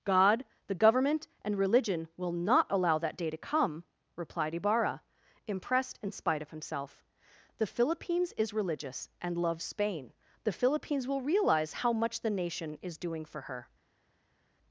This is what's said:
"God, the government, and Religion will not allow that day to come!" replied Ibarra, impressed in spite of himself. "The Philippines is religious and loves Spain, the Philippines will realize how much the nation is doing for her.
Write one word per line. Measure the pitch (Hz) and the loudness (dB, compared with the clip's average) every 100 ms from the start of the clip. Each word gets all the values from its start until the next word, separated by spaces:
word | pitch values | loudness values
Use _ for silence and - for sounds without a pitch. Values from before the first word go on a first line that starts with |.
"God, | - 185 190 233 - _ | 4 6 6 4 -2 _
the | - | -8
government, | 185 220 240 269 302 - _ | 6 6 6 2 0 -4 _
and | 208 202 | -4 0
Religion | 196 233 220 170 165 - | 4 4 4 -2 -4 -6
will | 180 | -4
not | 175 175 277 - | -2 2 2 4
allow | 196 180 156 | 2 4 2
that | 160 - | 0 -2
day | 165 | -4
to | 156 | -4
come!" | - 311 208 151 - _ _ | -2 0 0 -2 -12 _ _
replied | - 165 175 156 | -10 -6 -2 -2
Ibarra, | 165 202 226 175 135 _ _ _ _ - | 0 0 2 0 -4 _ _ _ _ -6
impressed | 190 - 254 262 - | -6 0 -2 -2 -8
in | 190 | -10
spite | - - 156 | -4 -2 -2
of | 151 | -4
himself. | 156 - 147 139 - _ _ _ - _ _ | -12 -8 -6 -8 -14 _ _ _ -20 _ _
"The | 214 | -4
Philippines | - 262 330 - 339 359 | 0 0 0 -2 -2 -2
is | - 220 | -2 -2
religious | 214 190 151 139 - - _ | 0 -2 -2 -6 -10 -14 _
and | 180 170 | -4 0
loves | 170 165 | 0 -2
Spain, | - - 208 170 131 _ _ _ | -8 -4 -2 -2 -10 _ _ _
the | - | -6
Philippines | - 247 294 - 285 | 0 0 0 -2 -4
will | 254 277 | -2 -4
realize | 262 381 320 156 156 - | 0 2 2 2 0 -2
how | 240 | -2
much | 226 226 - | 0 -2 -2
the | 226 | -4
nation | 202 175 - 160 151 | -2 -4 -4 -8 -8
is | 180 160 | -10 -8
doing | 175 165 | -6 -6
for | 156 151 | -8 -10
her. | - 123 120 _ _ _ _ _ _ _ _ _ _ | -10 -10 -12 _ _ _ _ _ _ _ _ _ _